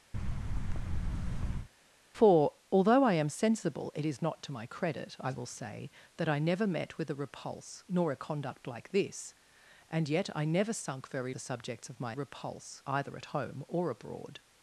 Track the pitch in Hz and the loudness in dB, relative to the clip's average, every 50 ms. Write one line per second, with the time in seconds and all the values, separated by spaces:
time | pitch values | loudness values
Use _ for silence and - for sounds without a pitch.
0 | _ _ - - - - - - - - - - - - - - - - - - | _ _ -6 -2 0 0 0 0 -2 0 0 0 2 0 0 0 0 0 0 0
1 | - - - - - - - - - - - - - - _ - - _ _ _ | 0 0 0 0 0 0 0 0 0 0 -2 -2 -4 -6 _ -20 -20 _ _ _
2 | _ - - - 240 208 180 156 147 - - - _ _ - 190 185 208 233 269 | _ -20 4 8 10 10 10 10 8 4 2 -6 _ _ 4 6 8 8 8 8
3 | 277 240 180 160 147 147 - - - 220 226 - - 160 131 - - - - 151 | 8 6 6 4 2 2 0 2 2 2 2 2 0 -2 -2 -2 -8 -6 -4 -2
4 | 147 156 139 - 170 160 - - - - 143 117 107 - - - 196 170 147 120 | -2 -2 -2 0 -2 -2 -2 -4 -10 -10 -8 -10 -10 -10 -6 -2 -2 -2 -2 -4
5 | - - - - - 131 139 120 123 - - - 127 104 107 113 117 139 - - | -8 -10 -12 -6 -6 -4 -4 -4 -8 -10 -10 -10 -10 -10 -8 -10 -12 -12 -14 -18
6 | - - _ - 175 165 147 143 151 165 185 180 226 202 165 147 - - - - | -20 -20 _ -2 0 2 2 2 2 2 2 2 2 0 0 -2 -4 -6 -6 -6
7 | 160 139 151 135 143 - - - - 135 - - - - - - - - 185 180 | -4 -4 -4 -6 -6 -8 -10 -12 -10 -10 -10 -10 -12 -16 -18 -18 -8 -2 0 0
8 | 175 160 131 - - - 156 147 139 131 120 - - 143 120 113 - - - 202 | 0 0 -2 -4 -6 -6 -6 -4 -4 -6 -8 -8 -10 -10 -10 -10 -10 -2 0 0
9 | 160 - - - - - - _ _ _ - - - - - - - _ - 160 | 0 0 -6 -12 -14 -16 -18 _ _ _ -20 -20 -20 -20 -20 -20 -12 _ -2 -2
10 | 160 139 151 170 202 - - 156 151 156 160 180 214 226 214 - - - 135 131 | 0 2 0 0 0 -2 -4 -2 0 2 2 2 2 0 -2 -6 -6 -8 -8 -8
11 | - - - 135 123 127 131 127 - - 131 120 - - 117 - - - 131 - | -10 -8 -6 -6 -4 -4 -6 -8 -6 -6 -6 -6 -6 -10 -10 -10 -10 -16 -10 -8
12 | 131 117 113 139 139 - - - - 131 - - - - - - _ 139 135 139 | -6 -6 -4 -6 -8 -8 -10 -10 -10 -10 -10 -10 -14 -16 -18 -12 _ -2 -2 -2
13 | 139 - - 131 - - - 151 123 - - 127 - - - 170 180 156 117 - | -2 -4 -8 -12 -12 -6 -4 -4 -4 -4 -8 -10 -8 -4 -2 0 0 0 -2 -4
14 | - - 87 90 - - 143 - _ _ _ _ | -8 -10 -10 -10 -10 -12 -14 -18 _ _ _ _